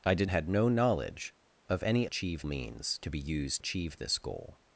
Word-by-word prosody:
I 95 0 +5
did 100 -1 +1
had 85 -3 +1
no 105 +5 +4
knowledge 120 -1 +2 0.3
of 95 -1 0
any 120 +2 +3
achieve 85 -9 -3
means 70 -4 -3
to - - -7
be 75 - -4
used 70 -2 -2
achieve 85 -5 -4
this - - +2
goal. - - -10
95 Hz, 190 wpm, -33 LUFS, 75-105 Hz, 0.3 s, I